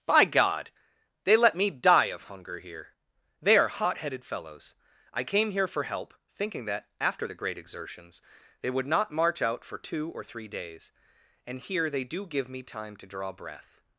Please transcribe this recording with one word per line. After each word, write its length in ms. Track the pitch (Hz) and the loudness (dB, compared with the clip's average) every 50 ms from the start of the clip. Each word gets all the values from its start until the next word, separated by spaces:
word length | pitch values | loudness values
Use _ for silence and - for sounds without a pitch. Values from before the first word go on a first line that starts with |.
| _ | _
By 200 | - 294 311 233 | 6 8 8 8
God! 460 | 160 131 135 117 95 82 78 - - _ _ _ _ _ _ _ _ _ _ _ | 8 6 6 6 6 4 0 -6 -10 _ _ _ _ _ _ _ _ _ _ _
they 140 | 180 214 | 6 6
let 180 | 233 233 233 - | 8 8 6 4
me 140 | 175 202 202 | 4 -2 -2
die 360 | 151 123 - 180 180 147 117 | -2 4 6 8 8 8 6
of 180 | 101 90 87 - | 4 -2 -8 -10
hunger 360 | - 98 95 90 92 90 87 | -12 -14 -12 -10 -10 -10 -10
here. 300 | 82 90 85 80 78 - _ _ _ _ _ _ _ _ _ _ | -10 -10 -12 -12 -14 -16 _ _ _ _ _ _ _ _ _ _
They 160 | 147 190 220 | 2 4 4
are 100 | 190 123 | 6 4
hot 320 | 104 - - 214 180 170 - | 2 0 -2 -2 -2 -2 -2
headed 260 | 151 143 135 127 - | -6 -6 -6 -6 -8
fellows. 500 | - 117 95 82 78 76 73 - - - _ _ _ _ _ _ _ - | -6 -8 -6 -6 -10 -14 -16 -18 -20 -20 _ _ _ _ _ _ _ -6
I 100 | 120 131 | -6 -4
came 280 | - 196 208 220 220 | 2 2 2 2 2
here 160 | 185 196 196 | 0 0 -2
for 160 | 175 - 151 127 | 0 -2 -4 -4
help, 300 | - 110 92 92 _ - _ _ _ | -2 -4 -6 -6 _ -14 _ _ _
thinking 360 | _ - 202 214 - 147 117 | _ -6 -6 -6 -4 -8 -4
that, 220 | 104 101 107 _ _ _ _ | -4 -4 -6 _ _ _ _
after 280 | 135 170 - - 131 | -2 -2 0 -2 -6
the 80 | 101 92 | -6 -6
great 240 | - 107 95 90 90 | -6 -4 -6 -6 -6
exertions, 640 | 82 - - 87 82 80 - - 87 87 - - _ - - - - - _ _ | -10 -12 -12 -10 -10 -10 -12 -16 -16 -20 -20 -20 _ -20 -20 -20 -20 -20 _ _
they 80 | - 127 | -4 -2
would 160 | 127 131 127 | -2 -2 0
not 260 | 139 156 185 214 - | 0 0 0 0 -2
march 300 | 147 156 165 - 165 - | 0 0 0 0 0 0
out 220 | 127 113 117 - - | -2 -2 -2 -4 -8
for 140 | - 110 98 | -12 -12 -12
two 320 | - - 165 156 151 165 | -8 -6 -6 -4 -4 -6
or 140 | - 113 101 | -8 -10 -12
three 240 | - - 117 110 104 | -10 -12 -12 -10 -8
days, 440 | 104 95 90 85 82 82 - - _ _ _ _ _ _ _ _ _ _ _ | -8 -8 -8 -8 -12 -14 -18 -20 _ _ _ _ _ _ _ _ _ _ _
and 140 | 123 127 127 | -10 -10 -10
here 300 | - - 190 170 160 156 | -8 -4 -2 -2 0 0
they 140 | 139 139 131 | -2 -4 -4
do 220 | 123 160 185 202 | -4 -6 -8 -8
give 220 | 170 151 139 127 123 | -4 -4 -4 -4 -4
me 140 | 131 131 | -10 -12
time 340 | 127 - - 110 107 107 104 - | -12 -10 -10 -8 -8 -8 -10 -14
to 80 | - | -14
draw 260 | 95 98 98 98 95 | -10 -8 -6 -6 -6
breath. 500 | 90 87 87 80 76 71 - - _ _ _ _ _ | -8 -10 -12 -12 -12 -12 -16 -20 _ _ _ _ _